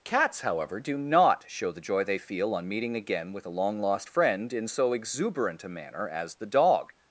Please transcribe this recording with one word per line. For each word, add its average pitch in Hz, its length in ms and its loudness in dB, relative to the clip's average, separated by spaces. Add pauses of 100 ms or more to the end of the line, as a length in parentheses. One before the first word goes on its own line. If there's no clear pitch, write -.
Cats, - 380 0
however, 87 380 -2
do 139 180 -4
not 147 500 6
show - 240 -4
the 85 80 -10
joy 98 240 0
they 98 140 0
feel 101 380 -2
on 87 140 -4
meeting 113 280 -4
again 95 380 -4
with 95 120 -10
a 90 40 -8
long 98 300 -2
lost 98 300 0
friend 120 460 0
in 113 140 -4
so 123 260 0
exuberant 123 720 -4
a 98 60 -10
manner 85 380 -8
as 82 280 -6
the 110 120 -10
dog. 131 460 4 (180)